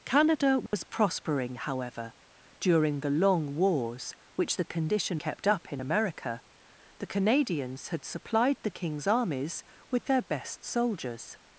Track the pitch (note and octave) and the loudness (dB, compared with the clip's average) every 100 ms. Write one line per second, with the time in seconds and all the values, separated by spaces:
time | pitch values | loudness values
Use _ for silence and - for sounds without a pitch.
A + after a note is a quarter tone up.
0 | - C#4 D#4 D#4+ C#4 C4+ - G3+ - - | 2 4 4 4 2 2 0 -6 -4 0
1 | G3+ - - C#3+ B2 B2 - C3 B2 - | 0 0 -2 -2 -2 -4 -4 -4 -6 -8
2 | A2+ - - - - - F#3 E3 D3+ C#3+ | -10 -12 -20 -20 -20 -2 4 4 4 2
3 | C#3+ D3 G3 F3 D3 C#3+ F#3+ D#3 A#2 A#2+ | 0 4 4 4 0 0 2 2 -2 -6
4 | - - - - F#3 - E3 F3 D#3 G#3+ | -12 -14 -8 -4 -2 -2 -2 -2 0 0
5 | - D#3+ D#3 - G3+ G3 - C3+ C3 F3+ | 0 -2 -4 -2 0 0 -2 -6 -2 0
6 | G#3+ - B2+ A#2+ - - - - - - | 0 -4 -6 -8 -10 -20 -20 -20 -20 -12
7 | F3 G#3 G3 C4+ C4 D#3+ B2+ C3 - D#3 | -4 0 2 2 2 -2 -4 -8 -6 -6
8 | - - - A3 B3+ C#4 G#3 - E3 D3+ | -6 -12 0 2 2 0 -4 -4 -4 -2
9 | G3 A#3 A3 C3+ D3+ - - - - B3 | 0 2 2 -2 -2 -6 -14 -20 -4 -2
10 | - C4+ - C#3 - - - A#3+ A#3+ F#3+ | 2 0 0 -6 -6 -12 -4 0 0 -2
11 | B2 A#2 - - - | -6 -8 -12 -20 -20